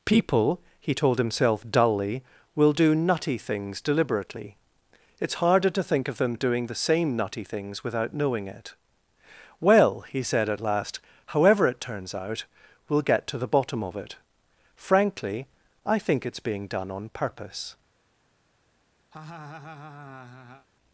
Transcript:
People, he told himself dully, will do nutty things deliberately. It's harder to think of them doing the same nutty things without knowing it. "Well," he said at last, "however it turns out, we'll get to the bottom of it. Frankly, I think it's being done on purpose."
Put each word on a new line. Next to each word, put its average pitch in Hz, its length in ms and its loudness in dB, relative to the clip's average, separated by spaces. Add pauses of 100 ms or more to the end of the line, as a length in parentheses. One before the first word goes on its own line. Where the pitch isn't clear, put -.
People, 151 540 2 (200)
he - 140 -2
told 131 260 2
himself 117 500 2
dully, 110 540 2 (320)
will 151 180 6
do 156 220 4
nutty 160 420 0
things 101 440 -6
deliberately. 113 720 -2 (640)
It's - 160 -4
harder 180 340 4
to 185 140 -2
think 139 240 0
of 131 100 -6
them 120 180 0
doing 120 320 -2
the 113 80 -10
same 160 400 0
nutty 110 280 -4
things 101 420 -10
without 113 300 -4
knowing 123 340 -2
it. 107 260 -16 (840)
"Well," 156 420 6
he 135 220 -6
said 110 240 0
at 104 140 -2
last, 104 380 -4 (260)
"however 180 420 4
it 127 140 -4
turns 98 320 -10
out, 101 320 -8 (420)
we'll 151 140 2
get 131 260 2
to - 100 -8
the 117 100 -4
bottom 123 360 0
of 92 140 -6
it. - 180 -12 (580)
Frankly, 190 760 0 (380)
I 214 140 0
think 131 260 0
it's 120 140 -6
being 101 260 -4
done 95 240 -6
on 98 200 -10
purpose." - 680 -8 (3250)